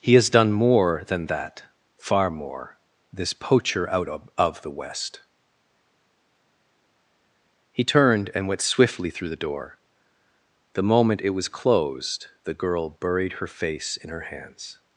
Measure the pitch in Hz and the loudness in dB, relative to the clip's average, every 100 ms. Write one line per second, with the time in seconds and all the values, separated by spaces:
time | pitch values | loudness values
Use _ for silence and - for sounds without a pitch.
0 | - 123 110 117 110 104 120 120 90 80 | 8 6 8 4 4 4 4 4 4 0
1 | - 90 80 78 78 - - _ _ _ | -4 -6 -4 -6 -6 -14 -20 _ _ _
2 | - 98 92 78 69 65 64 _ _ _ | 0 2 2 -2 -10 -10 -14 _ _ _
3 | _ 95 90 - - 131 - 98 87 92 | _ -8 -6 -6 2 2 2 -4 -2 -2
4 | 82 76 - - 85 76 78 71 65 - | -2 -8 -8 0 0 0 -12 -10 -10 -10
5 | - - _ _ _ _ _ _ _ _ | -10 -12 _ _ _ _ _ _ _ _
6 | _ _ _ _ _ _ _ _ _ _ | _ _ _ _ _ _ _ _ _ _
7 | _ _ _ _ _ _ _ - 120 147 | _ _ _ _ _ _ _ -4 2 4
8 | 135 107 98 95 98 98 - - 123 - | 4 4 0 -4 -4 -2 -2 4 4 2
9 | 87 - 87 80 80 71 69 - _ _ | -8 -6 -8 -6 -6 -6 -10 -18 _ _
10 | _ _ _ _ _ _ _ - 98 117 | _ _ _ _ _ _ _ -4 2 4
11 | 113 101 98 95 - - 127 107 73 65 | 4 2 -2 -4 -6 -2 2 2 0 -6
12 | - - - _ - 80 92 87 80 76 | -10 -10 -14 _ -10 -6 -4 -4 -6 -6
13 | 90 90 92 - 87 - 85 78 - - | -4 -2 -4 -6 -12 -6 -6 -6 -10 -12
14 | 78 82 - 71 67 - - - _ | -10 -12 -12 -14 -16 -18 -20 -20 _